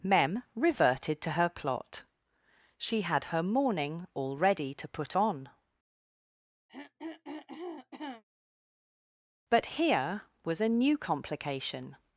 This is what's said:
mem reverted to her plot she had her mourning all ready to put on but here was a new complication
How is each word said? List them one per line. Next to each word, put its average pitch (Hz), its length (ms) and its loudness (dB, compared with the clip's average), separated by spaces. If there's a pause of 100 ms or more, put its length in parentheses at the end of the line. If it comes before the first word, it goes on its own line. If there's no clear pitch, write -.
mem 185 380 4 (140)
reverted 156 640 4
to 156 120 -2
her 170 140 4
plot - 580 -4 (760)
she 220 220 0
had 170 240 0
her 165 180 0
mourning 180 720 0
all 135 200 -2
ready 156 420 2
to - 120 -10
put - 300 -4
on 180 340 0 (4000)
but - 320 0
here 196 400 2 (240)
was 165 160 -2
a 220 80 2
new 254 300 2
complication 135 960 -4 (200)